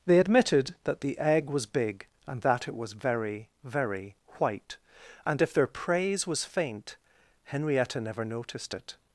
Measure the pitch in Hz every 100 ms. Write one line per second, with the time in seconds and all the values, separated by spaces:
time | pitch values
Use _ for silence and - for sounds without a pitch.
0 | - 175 185 240 233 143 135 - - 143
1 | 139 - 156 160 147 143 113 143 110 101
2 | - _ - 127 135 123 - 123 113 107
3 | 131 120 107 104 110 _ 131 143 123 95
4 | 101 _ _ - 139 101 - - _ -
5 | - - - 147 165 - 139 - - 175
6 | 190 196 - 151 - - 151 104 - -
7 | _ _ _ _ - 139 151 135 120 131
8 | 110 110 110 117 120 120 - 92 - -
9 | _